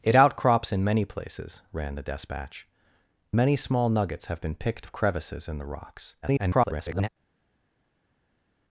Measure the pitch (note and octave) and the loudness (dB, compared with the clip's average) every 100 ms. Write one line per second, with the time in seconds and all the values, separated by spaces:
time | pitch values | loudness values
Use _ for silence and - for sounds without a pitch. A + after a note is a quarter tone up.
0 | A2+ B2+ C#3 - C3 A#2 - G2 G2+ A2 | 6 8 6 6 4 4 2 0 2 2
1 | G2 - E2+ - E2 - _ D#2+ D2 C#2+ | 0 -6 -10 -10 -10 -14 _ -6 -6 -6
2 | C2+ C#2+ - C#2+ C#2 - - _ _ _ | -6 -8 -6 -8 -10 -14 -20 _ _ _
3 | _ _ _ A2 C3 C#3+ - B2+ A#2+ A2 | _ _ _ 2 4 2 0 0 2 2
4 | F#2+ D#2+ - E2+ D#2+ D#2 A#2 - - - | 0 -4 -6 -4 -4 -2 -4 -4 -12 0
5 | G#2 F2+ - D2 D#2+ D2+ C#2+ C#2 - - | 0 0 -6 -8 -8 -8 -6 -10 -12 -14
6 | - - - C#3 F#2 B2+ - D2+ - E2+ | -14 -8 -2 2 2 2 2 -2 -4 -2
7 | G2+ _ _ _ _ _ _ _ _ _ | -2 _ _ _ _ _ _ _ _ _
8 | _ _ _ _ _ _ _ | _ _ _ _ _ _ _